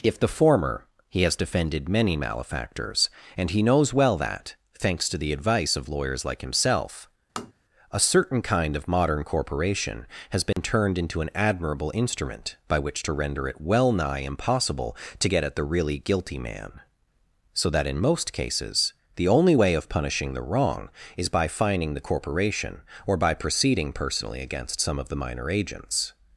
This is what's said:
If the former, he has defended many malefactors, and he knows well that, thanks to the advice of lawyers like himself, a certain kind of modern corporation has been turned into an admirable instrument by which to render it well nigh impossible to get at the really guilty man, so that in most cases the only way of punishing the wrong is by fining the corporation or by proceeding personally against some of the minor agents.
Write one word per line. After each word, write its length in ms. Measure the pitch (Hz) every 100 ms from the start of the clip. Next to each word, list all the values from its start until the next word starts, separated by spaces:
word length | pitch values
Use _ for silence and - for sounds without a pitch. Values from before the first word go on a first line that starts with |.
If 160 | 113 -
the 80 | 117
former, 580 | - 156 127 69 55 _ _ _
he 120 | 92
has 120 | 87
defended 520 | - 85 92 82 76 67
many 300 | 107 110 78
malefactors, 920 | 62 57 65 71 57 - 104 - - - - -
and 140 | 90
he 120 | 107
knows 300 | 110 139 143
well 240 | 127 135 90
that, 380 | 60 - - - _ -
thanks 300 | 104 85 -
to 80 | 85
the 160 | 76
advice 420 | 71 85 113 76
of 140 | - 65
lawyers 360 | 73 69 65
like 160 | 67 65
himself, 680 | 65 - 131 104 - - - _ _ - - _ _ _ _
a 100 | 104
certain 420 | - 185 - 123
kind 340 | - 92 78 73
of 100 | 80
modern 380 | 90 82 76
corporation 840 | 71 80 - 71 87 98 - 55 - - -
has 140 | 98
been 180 | - 98
turned 360 | - 113 101 90
into 240 | 85 85
an 80 | 76
admirable 560 | - 107 92 80 73 78
instrument 640 | 104 120 - 67 53 - - _
by 100 | 76
which 240 | 71 -
to 100 | -
render 340 | 73 73 69 67
it 140 | -
well 300 | 76 113 127
nigh 280 | 101 71 69
impossible 760 | 67 69 - 127 - 67 58 - - -
to 80 |
get 180 | 98 90
at 120 | 71
the 80 | -
really 360 | 73 85 76 71
guilty 400 | - 95 - 69
man, 420 | 58 50 50 - - _ _ _ _ _ _
so 160 | - 90
that 180 | 76 71
in 140 | 69
most 320 | 123 170 -
cases 600 | - 62 - 55 - - _ _ -
the 120 | 87
only 260 | 156 185
way 220 | 147 95
of 160 | 80 -
punishing 420 | 85 71 - 69
the 80 | 65
wrong 480 | 62 117 117 50 52 - - -
is 100 | 87
by 180 | 90 82
fining 460 | - 107 98 78
the 80 | 69
corporation 800 | - 76 71 78 104 - - - - - -
or 100 | 92
by 180 | 82
proceeding 580 | 78 76 - 135 110 71
personally 480 | - 69 - 57 60
against 400 | 65 71 58 -
some 180 | - 71
of 100 | 67
the 80 | 71
minor 340 | 64 60 65
agents. 640 | 101 98 - - - - _ _